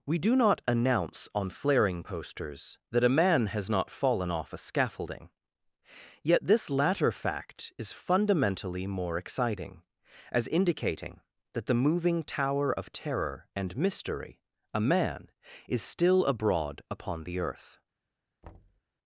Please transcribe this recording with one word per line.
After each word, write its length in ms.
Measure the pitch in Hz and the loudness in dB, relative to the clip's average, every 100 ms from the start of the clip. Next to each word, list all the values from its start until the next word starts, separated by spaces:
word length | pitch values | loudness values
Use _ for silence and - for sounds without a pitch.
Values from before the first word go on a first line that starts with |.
We 120 | - 160 | -2 0
do 180 | 180 | 4
not 260 | 262 220 - - | 6 6 4 2
announce 600 | 117 123 117 85 - - | 2 4 2 0 -6 -4
on 160 | 104 95 | -2 -4
flaring 500 | - 143 135 101 87 | -2 2 4 4 0
posters 800 | - 90 78 - 78 71 - - _ | -6 -8 -8 -8 -8 -8 -12 -14 _
that 140 | 117 | 2
a 120 | 120 | 4
man 320 | 139 185 156 107 | 4 4 4 2
has 220 | 107 98 | -2 0
not 220 | 104 - | 0 0
fallen 400 | - 135 110 90 | -2 0 0 0
off 200 | 85 76 | -2 -4
a 60 | 90 | -10
scaffolding. 720 | - 147 123 - 80 - - _ _ _ _ _ _ - - - | -6 -2 -2 -4 -8 -8 -12 _ _ _ _ _ _ -20 -20 -8
Yet 220 | 143 170 | 0 2
this 260 | 143 226 - | 4 2 2
latter 400 | 139 147 196 135 | 2 2 2 0
fact 600 | - 95 76 - - - - | 0 -4 -4 -8 -14 -14 -6
is 140 | 110 | -8
fundamentally 960 | - - 185 208 180 110 95 95 90 95 | -6 0 2 4 4 2 0 -4 -4 -4
more 320 | 98 87 85 | -2 -2 -2
exciting, 640 | - - 120 104 82 - _ _ _ - - | -4 -2 -2 -2 -8 -12 _ _ _ -20 -2
as 160 | - 113 | -2 2
indicating 760 | 170 185 - 104 80 76 - _ _ _ | 2 2 2 -2 -2 -8 -14 _ _ _
that 140 | 120 110 | -6 0
the 80 | |
moving 480 | 120 139 170 170 170 | 2 4 2 0 0
tower 500 | 156 - 139 139 143 | -4 -2 0 0 0
of 180 | - - | -2 -6
terror 560 | - 151 120 76 67 _ | -10 -4 -2 -2 -6 _
and 220 | 98 95 123 | -6 -4 -2
mystery, 640 | 190 - - 73 - - _ _ _ | -2 -2 -6 -6 -8 -16 _ _ _
a 80 | 110 | -2
man, 460 | 113 180 113 71 - _ - - - | 2 2 0 -4 -14 _ -20 -20 -6
is 160 | 120 | -4
still 420 | - - 180 185 | -2 0 4 4
abroad 560 | - 113 110 87 73 73 - | 2 2 2 2 -2 -8 -12
upon 340 | 104 - 82 | -8 -6 -6
the 160 | 80 90 | -4 -4
earth. 420 | 80 - - - _ _ _ _ _ _ - - _ _ _ _ | -4 -6 -18 -20 _ _ _ _ _ _ -20 -20 _ _ _ _